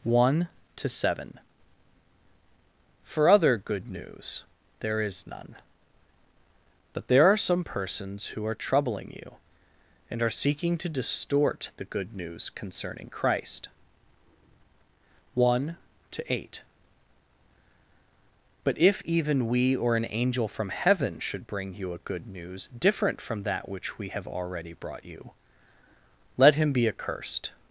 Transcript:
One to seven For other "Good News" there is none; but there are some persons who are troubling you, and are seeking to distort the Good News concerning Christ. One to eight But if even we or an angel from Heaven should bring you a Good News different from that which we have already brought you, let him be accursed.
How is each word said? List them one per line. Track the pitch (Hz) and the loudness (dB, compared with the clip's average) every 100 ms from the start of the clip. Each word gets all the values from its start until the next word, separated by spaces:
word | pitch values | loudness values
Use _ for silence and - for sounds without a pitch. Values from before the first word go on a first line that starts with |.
One | 117 120 123 151 175 - _ - | 4 4 6 4 0 -8 _ -6
to | 127 | -2
seven | - 95 85 67 - _ _ _ _ _ _ _ _ _ _ _ _ _ _ _ _ | 0 0 -2 -8 -14 _ _ _ _ _ _ _ _ _ _ _ _ _ _ _ _
For | - - 151 | -8 2 6
other | 202 156 113 | 8 6 4
"Good | - 98 113 | 0 -4 -4
News" | 90 50 50 - - - _ _ _ | -10 -10 -8 -4 -4 -6 _ _ _
there | 110 110 | -2 0
is | 107 95 - | -2 -4 -8
none; | 101 - 120 _ _ _ _ _ _ _ _ _ _ _ _ _ | -10 -12 -18 _ _ _ _ _ _ _ _ _ _ _ _ _
but | - - | -12 4
there | 127 170 | 6 8
are | 208 | 6
some | - 180 | 2 0
persons | 165 - 95 - 98 101 - | -2 -4 -4 -4 -6 -6 -6
who | - 110 | -4 -4
are | |
troubling | 110 - 135 139 104 - | -4 0 2 2 -4 -8
you, | - - - _ _ _ _ _ _ _ | -14 -16 -18 _ _ _ _ _ _ _
and | 113 | -2
are | 117 | 0
seeking | - 143 147 170 170 | 2 0 0 -2 -2
to | 170 | -2
distort | 143 117 - - 143 143 - - - | -2 0 -2 0 2 2 0 -8 -8
the | |
Good | 98 104 98 | -6 -6 -6
News | 101 85 85 - | -8 -8 -6 -8
concerning | - 98 - 92 - - | -6 -6 -6 -6 -8 -12
Christ. | - 131 104 - - - _ _ _ _ _ _ _ _ _ _ _ _ _ _ _ _ | -2 0 0 -2 -8 -8 _ _ _ _ _ _ _ _ _ _ _ _ _ _ _ _
One | 123 123 123 147 170 _ _ _ | 2 4 4 -2 -8 _ _ _
to | - - | -8 -4
eight | 123 - - - _ _ _ _ _ _ _ _ _ _ _ _ _ _ _ _ _ _ _ | -6 -4 -14 -14 _ _ _ _ _ _ _ _ _ _ _ _ _ _ _ _ _ _ _
But | - - | -4 4
if | 180 196 | 4 4
even | - 165 147 139 113 | 0 0 2 2 2
we | 123 127 | 2 4
or | 127 120 | 2 2
an | 117 113 | 2 0
angel | 113 123 123 110 | 0 0 0 -2
from | - 101 | -2 -6
Heaven | - 180 190 117 78 | 0 2 2 0 -2
should | - 98 - | -6 -8 -6
bring | 101 98 | -6 -6
you | 95 92 | -6 -6
a | 87 - | -6 -6
Good | 90 113 | -6 -6
News | 95 87 95 - 120 | -10 -10 -8 -10 2
different | 185 - 185 - | 2 2 -2 -2
from | - 107 | -6 -4
that | 101 92 - | -2 -4 -4
which | 95 - - | -8 -8 -8
we | 98 | -6
have | 101 92 | -6 -6
already | 90 90 87 82 | -6 -4 -6 -8
brought | 82 80 71 87 | -10 -10 -10 -12
you, | 78 - _ _ _ _ _ _ _ _ _ _ - | -14 -16 _ _ _ _ _ _ _ _ _ _ 8
let | 135 | 8
him | 143 156 | 8 2
be | 127 113 | 4 2
accursed. | - - - - - - - _ | 0 -6 -6 -6 -8 -8 -14 _